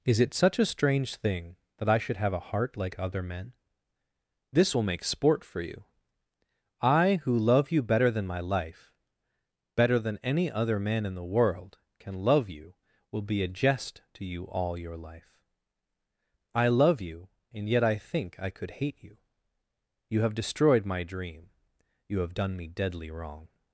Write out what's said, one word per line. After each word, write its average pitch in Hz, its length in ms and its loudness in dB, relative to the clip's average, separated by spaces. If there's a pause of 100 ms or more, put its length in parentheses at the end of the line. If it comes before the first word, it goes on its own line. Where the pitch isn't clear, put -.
Is 110 160 4
it 120 140 2
such - 240 2
a 226 80 4
strange 139 500 0
thing 90 420 -4 (200)
that 101 100 -2
I 110 120 4
should 110 180 -4
have 101 160 0
a 87 160 -6
heart 107 300 -4
like 92 200 -4
other 92 240 -4
men? 90 320 -10 (1000)
This 170 200 4
will 120 120 2
make 90 200 -2
sport - 400 0
for - 180 -8
you! 85 240 -10 (960)
I, 165 400 4
who 123 120 0
love 120 360 4
you 160 100 2
better 117 300 4
than 107 160 -2
my 90 120 -4
life, 90 560 -4 (800)
better 120 240 4
than 107 220 -2
any 147 300 0
other 110 280 0
man 107 280 -2
in 92 80 -4
the 87 100 -8
world 92 540 0 (200)
can 95 240 -10
love 123 240 4
you, 80 280 -14 (360)
will 107 120 -4
be 101 180 -2
a 92 60 0
jest 131 560 -2 (100)
to - 120 -12
you 90 200 -8
all 87 340 -4
your 85 180 -10
life. 82 460 -18 (1080)
I 120 140 2
love 123 340 4
you 85 280 -12 (220)
and 107 160 -8
yet 120 160 2
I 110 140 2
think 104 400 -6
I 95 140 -6
could - 300 -12
hate 143 180 -4
you - 200 -20 (880)
you 107 120 2
have 110 140 2
destroyed 117 500 2
my 92 180 -4
dream 85 480 -10 (560)
you 101 120 -2
have 87 140 -2
done 95 240 -2
me 85 100 -10
deadly 85 440 -6
wrong." 80 380 -12 (240)